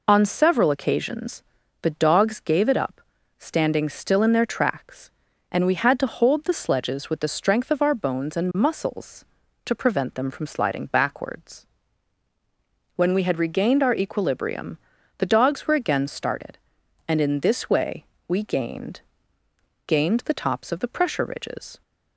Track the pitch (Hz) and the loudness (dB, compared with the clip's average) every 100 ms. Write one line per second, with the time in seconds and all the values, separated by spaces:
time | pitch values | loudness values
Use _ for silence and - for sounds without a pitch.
0 | - 208 208 - 320 277 170 143 - 143 | 6 4 4 4 4 4 2 2 0 -2
1 | 147 - - - _ _ _ _ 165 151 | -2 -8 -8 -12 _ _ _ _ -4 2
2 | 156 175 220 214 - 160 220 208 - _ | 4 4 4 -2 -2 0 2 0 -2 _
3 | _ _ _ _ - 160 156 151 151 - | _ _ _ _ -4 0 2 2 -2 -6
4 | - 196 220 226 233 - 139 - - - | 0 2 4 2 0 2 0 0 -14 -20
5 | - _ _ _ _ 180 180 180 240 262 | -20 _ _ _ _ 0 0 4 4 4
6 | 254 - 240 302 339 339 - 135 127 135 | 0 2 2 4 0 -4 0 0 0 -8
7 | - 156 151 - - 220 - 285 294 262 | -4 -4 -4 -2 0 0 0 0 0 0
8 | 139 131 143 175 180 180 269 - - - | -2 -2 -4 -2 -2 2 0 0 -6 -6
9 | - - _ _ _ _ - 233 254 175 | -16 -20 _ _ _ _ -6 0 0 0
10 | 127 - 135 - 156 - 104 - 139 127 | -4 -4 -6 -6 -8 -2 -2 -2 -2 0
11 | 139 - - - - - _ _ _ _ | 0 -4 -10 -10 -16 -20 _ _ _ _
12 | _ _ _ _ _ _ _ _ _ - | _ _ _ _ _ _ _ _ _ 0
13 | 180 190 185 165 165 175 214 277 262 226 | 2 2 0 0 0 0 2 2 2 0
14 | 196 - 175 131 95 - - 165 _ _ | -2 -2 -2 -2 -4 -6 -10 -12 _ _
15 | _ _ 180 220 262 285 - 302 226 139 | _ _ 2 4 4 0 -2 -2 0 0
16 | 139 - 127 117 - - _ _ _ _ | 0 -4 -6 -6 -10 -20 _ _ _ _
17 | - 156 147 143 170 240 - 156 - - | -4 0 0 0 0 -2 0 -2 -2 -8
18 | _ _ - 190 214 139 120 - - - | _ _ -4 -4 -2 -4 -4 -8 -12 -14
19 | _ _ _ _ _ _ _ _ - 151 | _ _ _ _ _ _ _ _ 0 0
20 | 156 233 - 302 135 127 - 175 247 - | 2 0 -2 -2 -2 -4 -6 -6 -6 -2
21 | 349 - - - - - - - _ _ | -2 -2 -4 -6 -10 -12 -14 -20 _ _
22 | _ | _